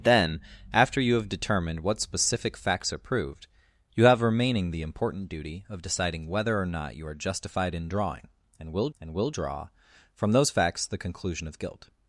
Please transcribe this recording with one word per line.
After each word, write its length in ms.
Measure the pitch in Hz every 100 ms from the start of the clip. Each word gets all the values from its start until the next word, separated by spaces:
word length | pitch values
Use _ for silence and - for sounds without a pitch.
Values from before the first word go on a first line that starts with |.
Then, 380 | 120 120 82 80 - - -
after 260 | 107 127 139
you 160 | 123
have 140 | 120 104
determined 520 | 90 - 101 85 80
what 200 | 82 110
specific 560 | - 90 - 117 113 -
facts 340 | - 90 -
are 60 | -
proved, 480 | - 127 71 - - _ _ _ _
you 140 | - 120
have 160 | 120
remaining 480 | 117 113 123 117 87
the 120 | 80
important 460 | 78 - 117 90 95
duty 380 | 80 78 87 104
of 140 | 98
deciding 460 | 82 - 90 82 80
whether 300 | 98 110 107
or 80 | 90
not 300 | 85 73 58
you 100 | 78
are 100 | 76
justified 580 | 92 95 - - 92
in 140 | 85 82
drawing, 400 | 98 95 - - _ _ _
and 140 | 80
will 180 | 85 135 -
and 140 | 80
will 180 | 80 123
draw, 380 | 151 73 71 78 _ _ - _
from 180 | - 104
those 180 | 120 147
facts 360 | - 85 - -
the 120 | 95
conclusion 480 | 90 - 95 82 80
of 120 | -
guilt. 320 | - - - _